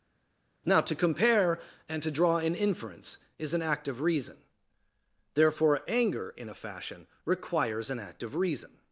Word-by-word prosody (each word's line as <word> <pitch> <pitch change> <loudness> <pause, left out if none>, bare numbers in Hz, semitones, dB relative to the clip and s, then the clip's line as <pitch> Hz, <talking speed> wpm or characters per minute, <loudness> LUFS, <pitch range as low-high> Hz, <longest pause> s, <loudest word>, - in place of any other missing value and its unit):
Now - - +6
to - - +1
compare 180 +1 +4 0.3
and 160 0 -4
to 155 - 0
draw 165 +3 +4
an 160 0 0
inference 175 - -2 0.2
is 155 0 -2
an 170 - +1
act 150 -2 -1
of 135 -1 -4
reason. 160 -5 0 1.0
Therefore 155 -1 +4
anger, 245 - 0
in - - -9
a - - -11
fashion, - - -9 0.2
requires 135 -10 0
an 130 - -3
act 105 - -10
of 120 +5 -7
reason. 170 -6 -1
160 Hz, 155 wpm, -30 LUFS, 145-175 Hz, 1.0 s, Now